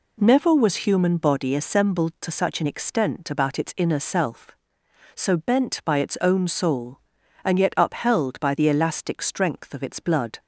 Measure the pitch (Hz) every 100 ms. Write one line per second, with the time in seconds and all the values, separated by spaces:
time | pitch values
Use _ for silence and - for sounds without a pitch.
0 | _ - 208 269 339 311 220 - - 190
1 | 175 175 156 139 131 139 - 202 202 180
2 | 165 _ - - 180 - 151 - - -
3 | 202 - - 156 135 - - - 175 147
4 | - 185 131 - - _ _ _ _ _
5 | - - - 175 - 262 247 - - 143
6 | - - 185 190 180 - 175 131 120 135
7 | _ _ _ _ 190 185 190 - 175 -
8 | 233 214 131 - 143 139 151 147 165 -
9 | - - - - 185 - - 131 131 -
10 | - 156 117 -